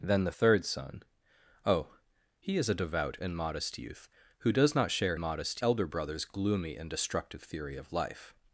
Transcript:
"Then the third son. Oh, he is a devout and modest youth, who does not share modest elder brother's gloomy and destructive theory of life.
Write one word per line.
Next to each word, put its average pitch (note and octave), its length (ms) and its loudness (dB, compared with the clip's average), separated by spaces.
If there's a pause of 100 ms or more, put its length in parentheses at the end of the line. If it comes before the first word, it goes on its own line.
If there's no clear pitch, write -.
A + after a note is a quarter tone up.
"Then G2 220 4
the F2+ 80 2
third G#2+ 360 6
son. - 380 -8 (640)
Oh, F#2 240 2 (500)
he F#3+ 180 -2
is A#2 120 0
a G2+ 40 2
devout D#2+ 460 -2
and F2 160 -4
modest D#2+ 420 -4
youth, - 300 -12 (320)
who A#2 120 2
does C#3+ 220 4
not A#2+ 180 2
share F2+ 280 0
modest D#2+ 440 -4
elder A#2 240 2
brother's D#2 400 -4
gloomy G2 500 0
and D#2+ 140 -8
destructive - 520 -4
theory D2 340 -8
of C#2+ 160 -12
life. - 420 -4 (200)